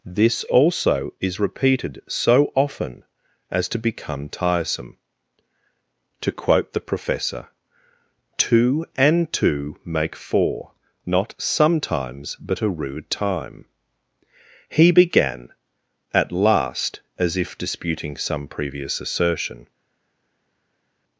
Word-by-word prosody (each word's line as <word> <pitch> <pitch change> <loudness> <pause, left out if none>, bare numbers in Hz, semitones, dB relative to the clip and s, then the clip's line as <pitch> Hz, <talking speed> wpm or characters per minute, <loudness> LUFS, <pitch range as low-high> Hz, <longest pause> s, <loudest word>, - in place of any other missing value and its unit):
This 105 +6 +2
also 155 +7 +3
is 95 +1 -3
repeated 130 - 0
so 130 +5 +3
often 135 - -1 0.5
as 90 0 0
to 115 - -2
become 75 -11 -4
tiresome. 85 -9 -2 1.2
To - - 0
quote - - +1
the - - -1
Professor: - - -4 0.9
"Two 125 +7 +3
and 155 +5 +4
two 70 0 0
make 80 -1 -2
four, - - -1 0.3
not 90 +4 0
sometimes 75 - 0
but - - -4
a 110 - +1
rude 75 -7 -6
time," 100 -3 -3 1.0
he 165 +3 +7
began, 75 - +4 0.6
at - - +3
last 100 +5 +1 0.2
as 90 0 0
if 90 - -3
disputing 80 -4 -4
some 70 -1 -3
previous 70 -1 -5
assertion. 85 -8 -2
90 Hz, 100 wpm, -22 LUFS, -, 1.2 s, he